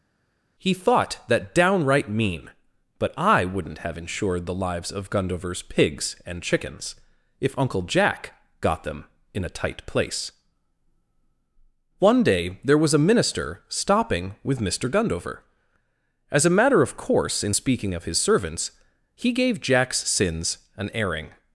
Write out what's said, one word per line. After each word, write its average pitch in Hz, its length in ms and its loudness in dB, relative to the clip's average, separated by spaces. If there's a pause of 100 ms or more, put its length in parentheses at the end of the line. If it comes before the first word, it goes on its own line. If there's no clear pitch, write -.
(580)
He 185 160 0
thought 185 540 0
that 104 260 0
downright 165 560 4
mean, 101 400 -2 (480)
but - 180 -2
I 175 280 4
wouldn't 92 360 -6
have 82 160 -6
insured 87 520 -4
the 90 80 -4
lives 90 340 -4
of 98 200 -8
Gundover's 90 520 -4
pigs - 640 -2
and 87 160 -10
chickens, - 540 -6 (440)
if - 180 -4
Uncle 123 240 -2
Jack 147 520 -2 (260)
got 85 220 0
them 73 240 -10 (280)
in 90 100 -4
a 82 60 -6
tight - 360 -8
place. - 460 -4 (1700)
One 226 240 6
day 92 400 2
there 143 140 4
was 151 160 4
a 147 100 6
minister 131 640 2
stopping 98 760 -2
with 127 180 -2
Mister 110 300 -2
Gundover. 147 520 -2 (880)
As 143 120 2
a 170 60 4
matter 214 320 6
of - 140 0
course, - 480 0
in 101 100 0
speaking 104 420 0
of 82 120 -8
his 82 160 -2
servants, 95 500 0 (420)
he 247 200 -2
gave 247 280 0
Jack's 127 460 2
sins 82 680 -2
an 101 160 -6
airing. 87 420 -4 (180)